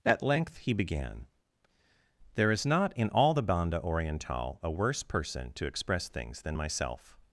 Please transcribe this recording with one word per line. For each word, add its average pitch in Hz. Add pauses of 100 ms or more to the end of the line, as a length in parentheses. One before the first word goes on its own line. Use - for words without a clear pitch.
At 117
length 147
he -
began: 71 (1080)
"There 107
is 110
not 175
in 110
all 143
the 143
Banda 85
Orientál 78
a 82
worse 104
person 64
to -
express 87
things -
than 78
myself." 73 (140)